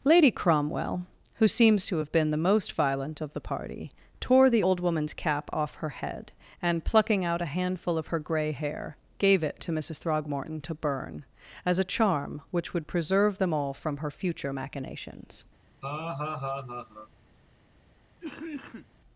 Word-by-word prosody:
Lady 305 -1 +8
Cromwell, 160 0 0 0.3
who 220 - +5
seems 215 -3 +6
to 180 -7 -1
have 155 -1 -3
been 155 -2 +3
the 150 - 0
most 195 +5 +3
violent 135 +2 -1
of 150 -1 -6
the - - -6
party, - - -7 0.3
tore 260 +1 +7
the 230 -6 +4
old 185 -1 +3
woman's 165 -4 -1
cap 150 -2 -2
off 150 -1 -3
her 155 - -4
head, 145 - -8 0.3
and 170 -2 0
plucking 215 -4 +4
out 170 0 0
a 170 - -1
handful 180 +1 -2
of 160 - -4
her 165 - 0
grey 155 0 -1
hair, 150 0 -5 0.2
gave 195 -4 +5
it 150 - -3
to 170 - -4
Missus 155 -1 -2
Throgmorton 155 -1 -3
to 160 +2 -6
burn, 130 - -4 0.4
as 180 0 +3
a 190 - +3
charm 180 -8 0
which 175 0 -3
would 165 -3 -2
preserve 190 +5 +2
them 180 -5 +1
all 140 -2 -1
from 145 +1 -5
her 150 0 -5
future 150 -4 -4
machinations. 135 0 -6
160 Hz, 155 wpm, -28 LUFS, 150-185 Hz, 0.4 s, Lady